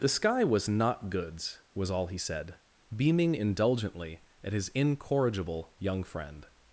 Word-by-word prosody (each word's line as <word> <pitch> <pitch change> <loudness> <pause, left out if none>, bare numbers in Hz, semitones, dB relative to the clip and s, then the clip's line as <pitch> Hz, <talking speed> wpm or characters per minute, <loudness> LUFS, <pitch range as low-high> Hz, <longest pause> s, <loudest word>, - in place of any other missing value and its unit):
"The 140 - +4
sky 220 - +4
was 105 - +3
not 105 -1 +1
goods," 85 -3 -5
was 95 -1 -2
all 90 -1 -1
he 95 +1 -8
said, 90 - -5 0.4
beaming 165 +6 +4
indulgently 100 - 0 0.2
at 95 - -5
his 100 -3 -1
incorrigible 120 - 0
young 95 -1 -2
friend. 75 -4 -11
100 Hz, 145 wpm, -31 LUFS, 90-130 Hz, 0.4 s, The